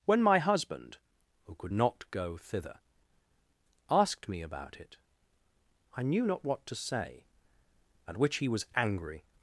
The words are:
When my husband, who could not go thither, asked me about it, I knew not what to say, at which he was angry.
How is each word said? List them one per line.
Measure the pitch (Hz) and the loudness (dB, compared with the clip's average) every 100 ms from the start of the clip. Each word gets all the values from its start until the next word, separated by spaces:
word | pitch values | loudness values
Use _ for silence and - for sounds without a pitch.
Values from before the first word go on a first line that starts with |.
When | - 220 | 4 6
my | 214 190 | 6 6
husband, | 160 196 - 67 60 - _ _ _ _ | 4 2 0 -10 -12 -20 _ _ _ _
who | - | -18
could | - 90 | -12 -4
not | 101 120 - - | 2 2 0 -10
go | 98 87 82 | -6 -6 -8
thither, | - 101 80 - _ _ _ _ _ _ _ _ _ _ _ | -8 -8 -8 -16 _ _ _ _ _ _ _ _ _ _ _
asked | 165 202 - - | 4 4 0 -8
me | 90 | -8
about | 80 73 69 - | -8 -10 -12 -16
it, | - - _ _ _ _ _ _ _ _ _ - | -20 -20 _ _ _ _ _ _ _ _ _ -4
I | |
knew | 127 190 240 | 0 0 0
not | 180 | -2
what | 143 131 - | -2 -4 -6
to | |
say, | 120 - 123 76 62 _ _ _ _ _ _ _ _ - | -8 -4 -4 -4 -10 _ _ _ _ _ _ _ _ -12
at | 90 | -2
which | 139 - | 0 0
he | 135 | -2
was | 110 - - | -2 0 0
angry. | 113 98 78 80 _ _ | 2 0 -6 -12 _ _